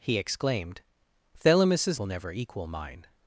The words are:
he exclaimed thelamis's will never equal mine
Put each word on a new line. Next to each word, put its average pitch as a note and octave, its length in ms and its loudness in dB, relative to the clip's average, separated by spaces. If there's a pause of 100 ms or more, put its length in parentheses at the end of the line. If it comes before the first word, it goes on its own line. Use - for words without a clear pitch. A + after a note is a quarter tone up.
he A#2 160 0
exclaimed G2 640 -4 (560)
thelamis's F3 640 4
will G2+ 80 -4
never F#2 260 -6
equal G2+ 360 -8
mine D#2+ 400 -10 (200)